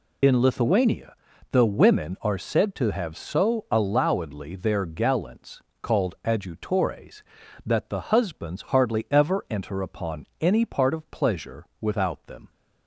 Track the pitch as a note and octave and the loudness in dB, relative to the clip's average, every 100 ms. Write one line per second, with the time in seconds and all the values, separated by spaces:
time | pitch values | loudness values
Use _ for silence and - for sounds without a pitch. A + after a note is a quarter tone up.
0 | _ _ C3+ B2+ B2+ - A#2+ G3+ B3+ F2 | _ _ 4 6 2 2 2 4 2 0
1 | - - _ - - B2+ A2+ G2+ G#3 C3 | -6 -20 _ -20 0 4 4 6 4 4
2 | D#2 F#2 A2 G2 - D3+ G#3 - A#2 F2+ | -2 -4 -2 -2 0 0 0 0 -2 -2
3 | E2+ E2 - D3+ G#3 A#3 _ A2 G2+ A2 | -6 -8 -4 0 0 -2 _ 0 2 0
4 | C#3 G#2 D#2+ D2 D2 F#2 G#2+ G#2 F2 D#2+ | 0 0 -4 -8 -10 -4 -2 -2 -4 -2
5 | A#2 B2+ C2 - - - _ _ - G#2+ | 0 0 -4 -16 -20 -20 _ _ -2 0
6 | F#2 - A2 A2+ G2 F2 - F#3 B2 - | 0 -4 -2 -2 -4 -12 -4 0 0 -4
7 | F2 - _ - - - - A2+ _ F#2+ | -18 -20 _ -20 -20 -14 -2 -2 _ -8
8 | - A3+ G#3 - E2 F2+ - C3 A#2+ A2+ | 2 0 0 -8 -8 -8 0 2 2 -2
9 | - C#3+ D3+ F#3+ - G#2 - G2 F#2 - | 2 2 2 -2 -4 -6 -4 -4 -4 -6
10 | E2+ D#2 - _ E3 G#3+ A3+ - C3 D#3 | -6 -6 -12 _ 0 2 0 0 0 0
11 | - - B2+ F2 C2 B1+ - _ G#2+ G#2 | -10 -2 0 0 -6 -16 -18 _ -2 0
12 | F#2 D2 - B1 B1+ _ _ _ | -2 -4 -12 -16 -16 _ _ _